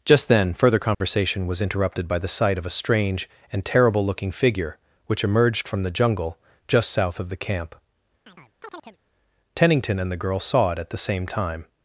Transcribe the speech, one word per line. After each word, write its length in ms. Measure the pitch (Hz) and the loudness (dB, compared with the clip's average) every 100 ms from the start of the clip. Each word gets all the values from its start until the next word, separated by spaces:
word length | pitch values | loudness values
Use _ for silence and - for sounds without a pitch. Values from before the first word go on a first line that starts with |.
Just 220 | - 147 - | 6 4 6
then 260 | 113 92 | 4 4
further 260 | 87 127 107 | 4 4 4
conversation 680 | - 104 95 107 95 98 90 | 0 -2 -2 -2 -2 -2 -4
was 140 | 90 | -2
interrupted 460 | 98 98 95 - 85 | -2 0 -2 -2 -4
by 120 | 87 | -2
the 80 | 92 | -2
sight 300 | - 107 92 | 0 0 0
of 80 | |
a 60 | 87 | -2
strange 580 | - - 110 101 92 - _ _ | -4 0 0 0 -4 -8 _ _
and 100 | 98 | -8
terrible 420 | - 127 123 104 | 0 4 4 4
looking 260 | 98 95 95 | 0 -2 -6
figure 460 | - 127 92 80 - _ _ - | 0 0 0 -6 -10 _ _ -6
which 160 | 107 | -2
emerged 440 | 101 107 120 113 - | 2 2 2 0 -6
from 160 | 98 | -4
the 80 | 92 | -4
jungle 460 | 87 120 95 82 - _ _ - | 0 0 0 -6 -10 _ _ 0
just 220 | 123 - | 0 2
south 280 | - 92 - | 0 -2 -4
of 100 | 90 | -10
the 80 | 92 | -8
camp. 380 | - 92 82 - _ _ _ _ 214 170 120 _ 427 349 - 196 _ _ _ _ _ | -6 -6 -6 -16 _ _ _ _ -20 -20 -20 _ -18 -18 -18 _ _ _ _ _ _
Tennington 440 | - 170 151 - 95 | 2 4 4 0 -4
and 120 | 92 | -4
the 60 | 90 | -4
girl 220 | 95 95 | -4 -2
saw 320 | - 135 98 | 0 2 0
it 80 | 85 | -2
at 100 | 82 | -6
the 80 | 113 | -4
same 280 | - 95 90 | -2 -4 -4
time. 380 | - 90 80 - _ | -4 -4 -6 -14 _